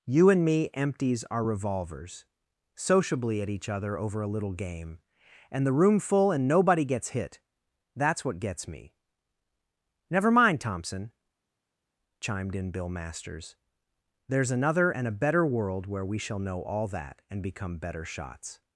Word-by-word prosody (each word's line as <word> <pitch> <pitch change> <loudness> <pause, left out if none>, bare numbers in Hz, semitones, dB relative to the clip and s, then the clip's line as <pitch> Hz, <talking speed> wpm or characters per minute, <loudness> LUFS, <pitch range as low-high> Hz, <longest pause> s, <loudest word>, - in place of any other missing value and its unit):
You 170 +10 +8
and 180 -3 +5
me 160 -1 +2
empties 135 -3 -1
our 115 0 -3
revolvers 95 -5 -5 0.5
sociably 125 - +1
at 100 - -5
each 100 -2 -6
other 105 0 -4
over 110 0 -4
a 105 - -4
little 105 -1 -4
game, 85 -3 -10 0.5
and 135 +2 0
the 135 - +2
room 200 +8 +6
full 195 +2 +4
and 135 -8 +1
nobody 180 0 +5
gets 130 -4 -2
hit! - - -6 0.5
That's - - +1
what - - -4
gets - - -6
me." - - -16 1.2
"Never 195 +7 +4
mind, 230 - +7
Thompson," 95 0 -6 1.1
chimed 95 0 -5
in 95 -1 -6
Bill 90 -1 -6
Masters, 85 -1 -10 0.7
"there's 135 -1 +1
another 160 +8 +3
and 125 -8 -2
a 115 - -3
better 150 +10 +3
world 100 -8 -2
where 100 -1 -5
we 105 +3 -4
shall 105 -1 -6
know 95 -2 -5
all 105 +2 -3
that 75 -10 -10
and 100 -1 -7
become 90 -3 -8
better 85 -2 -8
shots. - - -11
110 Hz, 155 wpm, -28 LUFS, 95-145 Hz, 1.2 s, You